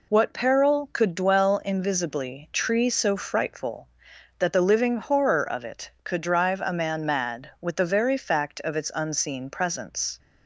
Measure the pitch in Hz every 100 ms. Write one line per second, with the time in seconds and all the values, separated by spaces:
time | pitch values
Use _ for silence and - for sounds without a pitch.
0 | _ 214 - - 254 269 285 294 285 -
1 | 214 165 185 196 196 202 202 190 190 180
2 | 170 147 127 135 151 220 - 233 240 -
3 | 208 196 - 233 - - 123 - - _
4 | - - - _ 175 190 180 220 240 240
5 | - 285 277 160 - 120 117 - - _
6 | - 175 175 175 180 196 - 175 160 160
7 | 151 143 120 117 - _ 175 170 175 202
8 | 247 269 - 156 147 - 160 156 147 -
9 | 156 151 - 131 131 - 180 151 104 -
10 | - - _ _